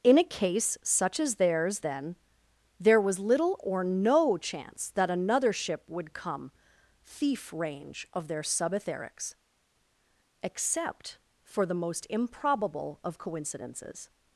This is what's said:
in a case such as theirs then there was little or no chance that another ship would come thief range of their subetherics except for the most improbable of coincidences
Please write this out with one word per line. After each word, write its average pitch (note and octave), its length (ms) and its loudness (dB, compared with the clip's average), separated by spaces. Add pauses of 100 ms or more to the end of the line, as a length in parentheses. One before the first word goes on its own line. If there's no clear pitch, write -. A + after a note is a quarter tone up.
in B3+ 140 10
a F4 60 8
case G3+ 580 0
such - 380 0
as C#4+ 160 -2
theirs F3 460 2
then D3 360 -6 (640)
there A3 220 6
was G3 180 0
little C#4 440 2
or F#3+ 200 -2
no G#3 540 4
chance - 580 -8
that F#3 140 2
another G#3 420 2
ship E3+ 360 -4
would D#3+ 260 -8
come C#3 380 -8 (520)
thief - 500 -2
range D3+ 600 -8
of E3 140 -6
their D3+ 160 -4
subetherics - 920 -4 (1080)
except - 760 -6 (260)
for - 220 0
the F3+ 100 -2
most E3+ 340 -4
improbable G#3+ 920 -2
of E3 140 -6
coincidences D3 920 -10 (260)